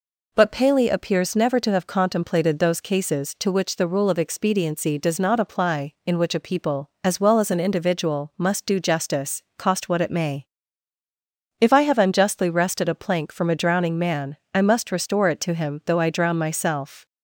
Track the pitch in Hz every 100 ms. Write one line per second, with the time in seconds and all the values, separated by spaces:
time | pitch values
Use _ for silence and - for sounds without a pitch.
0 | _ _ _ - 208 - 269 277 240 -
1 | - 190 180 214 233 247 233 190 - 196
2 | 185 175 175 170 165 151 170 170 - 190
3 | - 143 139 - 202 185 185 - 175 190
4 | 202 170 160 - 214 202 160 151 160 147
5 | 170 165 190 226 196 - 180 156 143 _
6 | - 175 170 165 - 180 156 139 147 _
7 | 185 175 202 226 208 180 185 190 175 180
8 | 165 147 147 - 175 202 - 196 175 165
9 | - 143 139 - _ - 196 185 - 170
10 | 170 170 156 143 - _ _ _ _ _
11 | _ _ _ _ _ _ 226 277 294 240
12 | 190 185 202 - 180 170 185 - 170 160
13 | - 175 147 - 170 160 175 175 175 165
14 | 175 151 139 151 _ 196 202 233 - 175
15 | - 202 190 147 - 170 151 147 - 170
16 | 165 160 170 170 156 160 175 147 139 -
17 | _ _